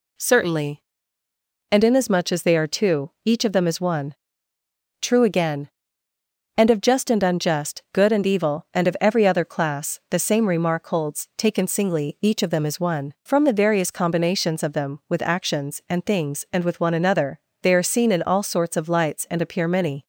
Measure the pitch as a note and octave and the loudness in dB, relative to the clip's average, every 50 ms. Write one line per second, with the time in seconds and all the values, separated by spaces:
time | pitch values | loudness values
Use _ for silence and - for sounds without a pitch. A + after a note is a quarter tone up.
0 | _ _ _ _ - - B3+ A#3+ - F3 E3 D#3 D3 C#3+ D3 _ _ _ _ _ | _ _ _ _ 0 2 2 2 2 0 -2 -2 -4 -6 -8 _ _ _ _ _
1 | _ _ _ _ _ _ _ _ _ _ _ _ _ _ G3+ G#3 A3 A3+ B3 C4+ | _ _ _ _ _ _ _ _ _ _ _ _ _ _ 2 4 4 4 4 2
2 | B3 - G3 F3+ F3 - F#3 E3 - F3+ E3+ D#3+ D#3 D3+ - - A3 G3 E3 C#3+ | 2 2 0 0 0 0 -4 0 2 2 2 2 0 -2 -2 -2 0 0 0 0
3 | C#3 E3 _ _ _ A3 A#3 A3+ - A3 F#3 F#3+ F3+ E3+ E3 - F3+ F3+ E3+ D3 | -2 -6 _ _ _ -2 0 0 0 0 0 2 0 0 -2 -2 -2 -2 -2 -2
4 | C#3 C#3+ - _ _ _ _ _ _ _ _ _ _ _ _ _ _ _ _ _ | -4 -8 -10 _ _ _ _ _ _ _ _ _ _ _ _ _ _ _ _ _
5 | - - A#3+ B3 B3 G#3 E3 F3+ E3+ D#3+ D3 C#3+ D3 - _ _ _ _ _ _ | -2 2 4 4 4 4 2 0 -2 0 -4 -6 -8 -12 _ _ _ _ _ _
6 | _ _ _ _ _ _ _ _ _ _ _ - A3+ A3 A#3 G3+ - A#3+ B3+ C4+ | _ _ _ _ _ _ _ _ _ _ _ 2 4 4 4 2 4 2 2 2
7 | - - A#3 G#3 G3 F3+ F3+ F3 - F#3 D#3+ D3 D3 - - - _ _ - F#3+ | 0 0 0 2 2 2 0 0 0 0 -2 0 -4 -8 -12 -14 _ _ 2 2
8 | G3 G#3+ A3+ G3+ F#3 G3 G3 F#3 F3+ D3 C#3+ E3 - _ _ F#3 F3 F3+ E3+ - | 4 4 4 2 2 2 0 2 0 -2 -2 -4 -8 _ _ 0 0 0 0 2
9 | - G#3+ A3 A#3 G#3+ F#3+ F3 F3+ E3 _ - - E3+ D#3 C#3+ C#3+ D3+ - - - | 0 2 4 4 4 4 4 2 -2 _ -2 -2 -2 -2 -2 -4 -6 -8 -10 -12
10 | _ _ - F3 - - G#3+ A3+ A3+ G3 F3 E3 E3+ E3 E3 E3 _ - - E3 | _ _ -4 -2 0 0 0 2 2 2 0 0 0 0 -2 -4 _ -4 -4 -2
11 | D#3 D3+ D3+ - - _ _ - - A3 - - G3 F3+ - - G3+ F#3+ E3+ D#3 | -2 -4 -6 -10 -14 _ _ -2 -2 0 0 0 -2 -2 -2 -2 -2 0 0 -2
12 | D3 D3 - _ - G#3 A3 - G#3 E3+ F3 D#3+ D3+ D3+ - - F3 F3 E3 D3 | -2 -4 -6 _ 0 0 0 0 -2 -2 0 -2 -2 -2 -4 -4 -4 -4 -2 -4
13 | C#3 C#3+ - _ _ - C4+ C#4+ D4 D4 G#3+ G3+ G3+ G#3+ A3 G3 F3+ - - - | -6 -8 -12 _ _ 0 2 2 4 2 2 2 2 2 2 0 -2 -2 -2 -2
14 | F#3 E3+ E3+ E3+ E3+ E3+ F#3+ - - F3 D#3+ D#3+ - D3+ D3 D3+ C#3+ C#3 C#3 - | -2 0 0 0 0 0 0 -2 -2 -4 -2 -2 -4 -4 -2 -4 -4 -4 -8 -12
15 | _ _ E3+ E3 - E3 E3+ F#3 - - F3 D3 C#3 C#3+ - - _ _ F3+ F3 | _ _ -4 -2 -2 -2 -4 -2 -2 -4 -4 -4 -4 -6 -10 -12 _ _ -4 -4
16 | - - G#3+ F#3 D3+ C#3+ C#3+ - - _ - F#3 F3 F3 E3+ - F3 E3+ E3+ D#3+ | -2 -2 -2 -2 -2 -4 -6 -8 -10 _ -4 -2 -2 -2 -2 -2 -2 -2 0 0
17 | E3+ F#3 G3 E3+ C#3+ C3+ C3+ _ _ _ _ _ - F#3 F3+ F3+ F3+ - - A#3+ | 0 0 0 0 -2 -2 -6 _ _ _ _ _ 0 2 2 2 2 0 0 0
18 | A#3+ A#3 G3 E3+ - - F#3 G3 G3+ - - F3+ E3+ E3+ - F3+ D#3+ E3 E3+ E3+ | 2 2 2 0 0 0 0 0 -2 -2 -2 -2 -2 -2 -4 -6 -2 0 0 0
19 | E3 D3+ - - - _ F3 E3+ E3 - - F#3+ E3 E3+ F3+ F#3 F3+ D3+ C#3 D3 | 0 -2 -4 -8 -10 _ -4 -4 -4 -4 -2 -4 -2 0 0 0 0 -2 -4 -6
20 | _ | _